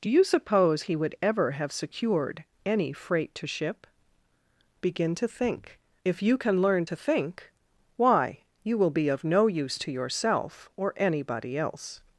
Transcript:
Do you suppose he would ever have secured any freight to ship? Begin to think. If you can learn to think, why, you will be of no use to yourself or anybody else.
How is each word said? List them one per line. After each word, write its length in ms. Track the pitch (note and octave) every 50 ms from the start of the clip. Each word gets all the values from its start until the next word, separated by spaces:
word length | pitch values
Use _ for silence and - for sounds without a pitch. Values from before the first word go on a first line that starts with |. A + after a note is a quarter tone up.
Do 80 | -
you 160 | G#3 B3 F4 G4
suppose 600 | - - D4+ - - G#3+ G3 F#3 E3 D#3 D3+ -
he 120 | - E3
would 200 | D3+ D#3 D3+ - _
ever 300 | - G3+ A3+ A3 E3 B2
have 220 | C#3 C#3+ D3+ C#3+ -
secured 720 | - - - - - A#3 A3+ G#3 D#3+ C#3 - - - - _ _ _ _
any 280 | G3 G#3+ G#3+ E3+ C3+ C#3+
freight 420 | - - - F3+ E3 D#3 - _
to 120 | - -
ship? 380 | D3 - - D#3 D#3 G#3 _ - _ _ _ _ _ _ _ _ _ _ _ _ _ _ _ _ _ _ _
Begin 320 | - F3+ F3 - E3 E3 E3+
to 120 | - A#3+
think. 500 | A3+ - - B3+ A#3+ E3+ - - - - _ _ _ _ _ _
If 180 | F#3 F3 - G3
you 140 | A3 C4
can 240 | C4 - A#3 F#3+ F3+
learn 240 | F#3 G3 G3 F3+ E3+
to 120 | - F3+
think, 580 | - - - D#4 C4 C#3 D#3 - - - - _ _ _ _ _ _ _ _ _
why, 440 | - A#3 B3+ A#3 E3 C3 A#2 - - _ _ _ _ _
you 120 | G#3+ A#3
will 140 | G#3+ F#3+ E3
be 160 | C#3 E3 D3+
of 160 | C#3+ C3+ C3
no 240 | - D#3+ E3 G3 A3
use 320 | A3+ F3+ D#3 C#3+ C3 - -
to 140 | - D#3+
yourself 760 | C3+ B2+ B2+ B2+ - - - A3+ G3+ C3 - D#3 - - - - _
or 180 | - F#3+ G3 -
anybody 600 | - G3 F#3+ D#3 D3 C3+ - A#2+ A2+ - B2 B2+
else. 440 | D3 D#3+ - - D3+ - - - - _ _ _